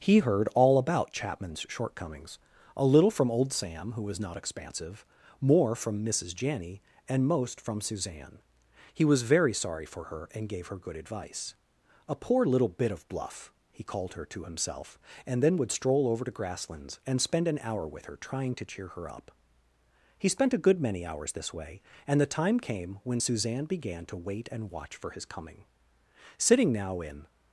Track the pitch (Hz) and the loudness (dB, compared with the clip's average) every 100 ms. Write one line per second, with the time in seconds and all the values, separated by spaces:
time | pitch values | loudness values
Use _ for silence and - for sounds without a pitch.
0 | - 214 127 101 107 127 131 135 127 170 | 8 8 8 2 2 6 8 6 4 0
1 | - - 101 85 92 78 - - 113 - | 0 -4 -6 -6 -8 -10 -10 -6 -6 -6
2 | 85 73 - - _ _ - - 135 147 | -10 -10 -14 -20 _ _ -16 0 8 8
3 | 196 - 123 117 135 - 90 82 98 113 | 8 4 2 2 0 0 -6 -8 -8 -6
4 | 104 90 98 98 - - - - 82 101 | -6 -6 -6 -6 -10 -10 -10 -10 -10 -12
5 | _ _ - - 135 165 123 117 117 104 | _ _ -20 -2 4 6 4 0 -4 -2
6 | 110 107 87 90 131 131 87 98 _ _ | -2 -2 -4 -6 -4 -4 -8 -14 _ _
7 | - 135 131 131 123 - - 107 - 104 | -2 0 2 2 0 -6 -6 -4 -4 -6
8 | 92 78 65 - _ _ _ - - - | -6 -8 -16 -20 _ _ _ -20 -20 0
9 | 156 139 117 160 151 101 95 80 78 - | 4 4 6 4 4 0 -4 -6 -8 -12
10 | 82 80 82 110 107 95 87 95 90 - | -10 -10 -8 -8 -6 -8 -8 -10 -8 -10
11 | 95 107 - - - - _ _ _ _ | -8 -10 -8 -10 -12 -14 _ _ _ _
12 | - 143 - 254 208 127 117 85 120 92 | -6 -6 2 4 4 4 4 2 0 0
13 | - 87 62 - - _ _ - - 101 | -8 -8 -6 -10 -18 _ _ -16 -8 -6
14 | 92 - 76 98 87 85 - 67 - - | -6 -8 -10 -10 -10 -6 -6 -6 -12 -18
15 | - - - 123 147 180 113 - 131 135 | -20 -16 -4 4 4 4 0 0 2 2
16 | 127 113 127 - 92 90 - 78 69 - | 2 0 -4 -4 -6 -4 -8 -12 -12 -12
17 | - 131 - 165 170 151 113 107 80 73 | -2 0 2 2 0 -2 -4 -4 -4 -8
18 | - 73 - 131 127 123 - - 92 - | -14 -14 -8 -4 -4 -4 -8 -10 -10 -10
19 | 80 55 - _ _ _ _ _ _ _ | -10 -12 -18 _ _ _ _ _ _ _
20 | _ _ 190 - 269 226 190 190 123 95 | _ _ -2 2 2 6 4 4 2 0
21 | 87 76 76 80 - 85 76 92 _ - | -4 -6 -6 -8 -8 -10 -12 -14 _ -14
22 | - 143 143 - 175 240 - 104 87 98 | 0 2 4 2 2 0 -2 -6 -6 -8
23 | 123 120 - 117 113 123 156 185 110 85 | -4 -2 0 0 0 -4 -4 -6 -6 -8
24 | 87 92 90 101 117 113 107 82 76 - | -10 -10 -6 -8 -8 -8 -8 -10 -12 -12
25 | 87 87 - - 80 - - _ _ _ | -12 -10 -12 -12 -12 -18 -20 _ _ _
26 | _ _ - - - 247 202 107 98 92 | _ _ -20 -4 6 6 6 2 -2 -4
27 | 78 73 71 _ _ | -6 -12 -18 _ _